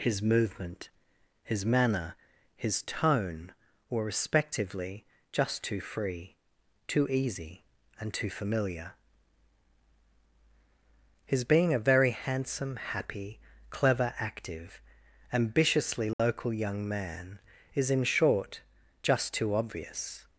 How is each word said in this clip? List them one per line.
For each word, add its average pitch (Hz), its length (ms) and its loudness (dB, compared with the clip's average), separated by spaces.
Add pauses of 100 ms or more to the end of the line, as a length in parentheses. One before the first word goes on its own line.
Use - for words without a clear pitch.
His 107 180 0
movement, 104 680 2 (540)
his 101 200 0
manner, 107 520 2 (400)
his - 320 -2
tone 92 640 0 (360)
were 113 160 -2
respectively 101 1000 -2 (260)
just - 320 -2
too 101 160 -4
free, 92 580 -6 (500)
too 143 200 2
easy 101 540 -2 (380)
and 110 120 -6
too 101 200 -4
familiar; 98 640 -4 (2250)
his 127 200 0
being 165 280 4
a 117 160 2
very 131 220 6
handsome, 131 680 -4
happy, 101 640 -8 (300)
clever, 123 480 2
active, 85 640 -8 (500)
ambitiously 120 760 2
local 117 460 0
young 104 340 -2
man 92 540 -6 (340)
is 131 140 0
in 131 160 4
short 120 560 2 (400)
just - 320 0
too 107 200 0
obvious. - 680 -4 (160)